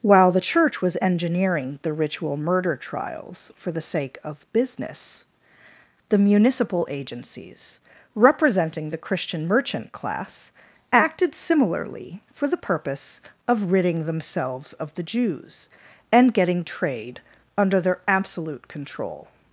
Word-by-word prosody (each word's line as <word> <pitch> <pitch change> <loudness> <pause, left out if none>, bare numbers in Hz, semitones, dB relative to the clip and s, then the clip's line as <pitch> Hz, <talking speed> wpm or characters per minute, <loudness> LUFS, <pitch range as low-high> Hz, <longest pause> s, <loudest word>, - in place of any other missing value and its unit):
While 190 -4 +8
the 185 0 +2
Church 320 - +3
was 180 -1 0
engineering 175 -5 0
the 160 -2 -2
ritual 155 -1 -3
murder 175 +2 0
trials - - -9
for 175 - -7
the 165 -1 -5
sake 150 -4 -5
of 150 -1 -12
"business," 245 +3 -4 0.8
the 210 - +5
municipal 205 -1 +4
agencies, 135 -3 -10 0.4
representing 200 - +4
the 165 - -6
Christian 165 -2 -4
merchant 255 +8 0
class, - - -8 0.4
acted 320 +3 +4
similarly 230 - -1
for 285 - -2
the 355 - -1
purpose 150 - -5 0.3
of 210 -6 +1
ridding 175 -4 +2
themselves 155 -4 -5
of 155 -1 -10
the 175 - -6
Jews 235 +8 -4 0.5
and 245 0 +8
getting 180 -4 +2
trade 125 -6 -5 0.4
under 195 -2 +4
their 180 0 0
absolute 175 -7 -1
control. 145 -1 -10
180 Hz, 125 wpm, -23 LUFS, 155-210 Hz, 0.8 s, While